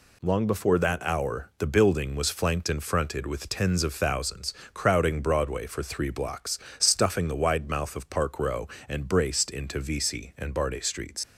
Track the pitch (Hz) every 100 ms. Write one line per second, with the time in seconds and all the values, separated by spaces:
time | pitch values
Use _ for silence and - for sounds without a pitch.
0 | _ _ 90 98 110 101 104 90 85 87
1 | 80 80 69 62 - _ 76 104 104 76
2 | 67 71 73 - 90 85 82 76 - 87
3 | 76 69 67 76 - - 95 90 80 -
4 | 78 67 - - - - - - 104 90
5 | 82 78 73 78 71 62 60 - 67 -
6 | 73 67 69 - - - - - - -
7 | 98 - 82 69 80 80 73 73 73 -
8 | - - 73 - 71 60 58 - - 73
9 | 69 92 71 67 - 69 71 73 69 73
10 | - 55 53 - 69 67 69 64 - -
11 | 55 - -